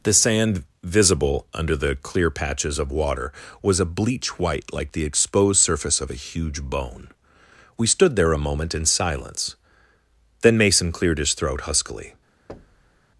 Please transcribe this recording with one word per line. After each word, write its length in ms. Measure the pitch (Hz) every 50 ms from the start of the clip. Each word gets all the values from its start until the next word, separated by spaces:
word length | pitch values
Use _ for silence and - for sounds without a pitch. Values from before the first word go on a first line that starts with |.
| _
The 100 | 110 104
sand, 500 | - - 123 110 110 110 110 101 90 71 _ _ _ -
visible 600 | 90 85 107 101 90 90 71 73 69 71 67 - _ -
under 220 | - 82 80 80
the 200 | 71 71 73 69
clear 360 | 67 - - - 98 85 78
patches 480 | - - - 69 69 - - 78 71 78
of 120 | 73 67
water, 400 | 73 78 76 71 67 64 62 67 - - - - - -
was 180 | - 101 92 92
a 60 | 92
bleach 540 | 85 85 92 107 117 127 - - - - -
white 340 | 87 85 76 - - - -
like 200 | 73 73 71 -
the 120 | 82 78
exposed 560 | 76 - - - - - 101 101 101 95 -
surface 400 | - - 82 73 - 73 - -
of 80 | - 65
a 60 | 60
huge 480 | 64 - - - 82 82 78 71 73 71
bone. 460 | 65 69 69 65 62 - - 65 - - _ _ _ _ _ - _ - - - _ _
We 80 | - 117
stood 300 | 113 - - 190 175 123
there 180 | 95 82 82 80
a 60 | 73
moment 340 | 73 73 71 73 80 85 -
in 140 | 82 78
silence. 680 | 78 - - 98 87 73 65 62 55 - - - - - _ _ _ _ _ _ _ _ _ _ _ _ _ _ _ _ _
Then 160 | - 117 113
Mason 340 | 110 107 101 92 - 90 85
cleared 280 | 80 - 95 85 80 73
his 160 | 71 - -
throat 260 | - - 67 65 -
huskily. 540 | - - 73 - - - 57 52 - - - _ _ _ _ _ _ - - - - _ _ _ _ _ _ _ _ _ _